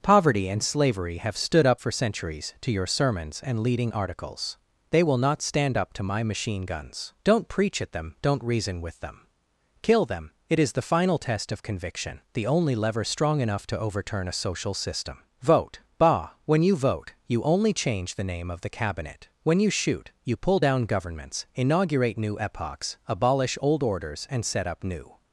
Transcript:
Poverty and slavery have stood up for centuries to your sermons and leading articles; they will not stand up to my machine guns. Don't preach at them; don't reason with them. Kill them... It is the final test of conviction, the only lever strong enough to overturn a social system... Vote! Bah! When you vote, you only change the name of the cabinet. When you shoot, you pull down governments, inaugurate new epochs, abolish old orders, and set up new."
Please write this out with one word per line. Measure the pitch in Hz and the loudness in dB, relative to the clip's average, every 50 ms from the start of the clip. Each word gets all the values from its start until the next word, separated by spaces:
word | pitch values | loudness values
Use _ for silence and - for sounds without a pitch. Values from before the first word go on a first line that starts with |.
Poverty | - - 202 208 165 151 117 101 95 92 | 6 8 6 8 8 6 4 4 0 0
and | 98 110 - | -2 -2 -2
slavery | - - 147 147 135 107 95 87 85 85 | -2 0 2 2 2 2 0 -4 -6 -6
have | 85 - 113 - | -4 -4 -4 -4
stood | - - - - 165 143 | -4 -2 4 4 6 6
up | 131 123 | 6 4
for | - - 123 | 2 0 -6
centuries | - - 131 107 95 - - 82 78 76 - - - - | -2 -2 -2 -2 -2 -4 -6 -6 -6 -8 -10 -12 -14 -8
to | - - | -4 -2
your | 110 95 92 | 0 0 0
sermons | - - - 147 131 110 87 80 78 - - - | -2 0 2 2 2 2 0 -4 -8 -10 -8 -6
and | 143 123 110 | -4 -2 0
leading | 110 123 123 117 123 117 | 0 0 0 0 -2 -2
articles; | - 107 98 87 95 - - 69 - - - - - _ _ _ _ _ _ _ | -2 -2 -4 -4 -4 -8 -10 -12 -8 -8 -8 -8 -8 _ _ _ _ _ _ _
they | - 165 | 2 4
will | 175 151 135 120 | 4 4 4 4
not | 127 139 151 - | 4 2 0 0
stand | - - - 151 143 139 120 | -4 -2 0 0 0 2 0
up | 107 92 _ - | 0 -2 _ -4
to | - 98 | -6 -4
my | 92 98 110 | -2 -2 0
machine | 117 110 98 - - 117 104 95 92 | 0 -2 -2 -2 -4 -4 -4 -4 -4
guns. | 90 87 78 71 62 - - - - _ _ _ | -6 -6 -8 -8 -12 -12 -12 -12 -14 _ _ _
Don't | 196 214 226 - _ | 4 4 4 2 _
preach | - - 202 196 - - | 0 0 0 0 0 -4
at | 104 - | -6 -6
them; | - 85 82 82 - _ | -6 -8 -8 -8 -10 _
don't | - 143 143 127 113 | 0 0 0 2 0
reason | 117 120 113 92 98 92 87 | 0 0 0 0 -2 -6 -6
with | 85 82 - _ | -8 -10 -10 _
them. | - - - - _ _ _ _ _ _ _ _ _ _ _ _ | -14 -14 -14 -18 _ _ _ _ _ _ _ _ _ _ _ _
Kill | - - 226 226 175 | 2 4 4 4 4
them... | 117 95 85 78 76 _ _ _ _ | 0 -2 -6 -6 -12 _ _ _ _
It | 165 156 | 2 2
is | 156 117 | 2 2
the | - 127 - - | 2 -4 -2 0
final | 170 165 180 185 175 139 | 2 2 4 2 2 0
test | - - 113 107 - - | 0 -4 -4 -4 -4 -8
of | 113 - - | -8 -8 -6
conviction, | - 104 87 92 85 _ - - 160 - - _ _ | -6 -6 -6 -6 -8 _ -8 -8 -8 -10 -12 _ _
the | _ 123 101 | _ -4 -2
only | 117 143 175 175 147 127 | 2 2 2 2 2 0
lever | 107 107 110 107 117 | 0 0 0 0 -2
strong | 101 - - - 156 151 151 147 | -4 -4 -2 0 0 2 2 2
enough | 123 110 101 98 - | 0 0 0 -2 -4
to | - - 95 | -4 -4 -4
overturn | 113 107 95 101 92 - - 98 92 90 | -4 -2 -2 -4 -4 -2 -4 -4 -4 -4
a | 87 - | -6 -4
social | - 104 87 - - 101 | -4 -4 -4 -4 -6 -6
system... | 95 - - 98 82 - - 82 69 - _ _ _ _ | -4 -4 -6 -6 -6 -6 -8 -8 -12 -14 _ _ _ _
Vote! | - 131 165 120 82 - - - _ _ _ _ | 4 4 4 4 4 -2 -14 -20 _ _ _ _
Bah! | 160 165 143 92 - - - _ _ | 4 6 6 4 -2 -6 -14 _ _
When | - 151 156 | 2 4 4
you | 165 190 202 | 6 4 4
vote, | 143 127 127 92 71 - - - _ _ | 4 2 2 0 0 -6 -16 -20 _ _
you | - 120 117 | -2 -2 0
only | - 147 170 190 220 220 | 2 2 2 4 2 0
change | 196 - - 139 113 95 90 - - | 0 0 -2 -2 -2 -2 -4 -6 -6
the | - 98 95 | -4 -4 -4
name | 87 85 87 90 | -4 -4 -6 -6
of | 87 85 | -8 -8
the | - 107 - | -8 -10 -6
cabinet. | - 117 104 98 - 80 73 - _ - _ _ _ | -2 -2 -2 -2 -4 -8 -10 -12 _ -20 _ _ _
When | _ 156 165 190 | _ 2 4 4
you | 214 202 | 4 4
shoot, | - - - 165 117 - - - _ _ | 2 2 0 0 -2 -2 -6 -16 _ _
you | _ 127 117 | _ -4 -4
pull | - - 180 196 185 | 0 2 2 2 4
down | - 139 135 131 120 | 4 2 2 2 0
governments, | 95 113 95 - 87 82 78 71 - - - - _ _ | 0 0 -2 -2 -4 -10 -10 -12 -10 -12 -12 -12 _ _
inaugurate | - 127 135 156 175 196 160 151 131 123 120 104 113 | 0 2 2 2 2 2 2 2 2 2 0 0 -2
new | 107 107 104 - | -2 -2 -2 -4
epochs, | 107 98 - - 90 76 69 - - - - _ _ | -6 -6 -6 -8 -8 -8 -8 -8 -10 -10 -10 _ _
abolish | - 110 87 127 123 139 135 131 123 - - | -6 -2 2 2 2 4 2 0 -2 -2 -2
old | 139 143 156 147 139 | 0 0 2 2 2
orders, | 117 98 87 80 76 76 - - - | 0 -2 -2 -4 -8 -10 -10 -10 -6
and | 139 120 107 | -4 -4 -4
set | - - 107 90 | -2 -2 -2 -2
up | 87 82 _ | -2 -6 _
new." | - 92 90 76 - - - _ _ _ | -6 -6 -6 -6 -10 -14 -20 _ _ _